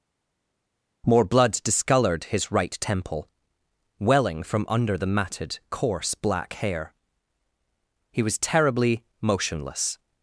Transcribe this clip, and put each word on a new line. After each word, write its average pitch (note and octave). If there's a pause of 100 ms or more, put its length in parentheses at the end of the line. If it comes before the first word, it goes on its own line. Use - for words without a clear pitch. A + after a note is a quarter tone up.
(1080)
More A#2
blood B2
discoloured A2
his -
right G2
temple, F2 (720)
welling G#2
from G#2
under G#2+
the F2+
matted, G2 (100)
coarse -
black G2
hair. E2+ (1160)
He -
was G#2+
terribly B2 (160)
motionless. E2+ (240)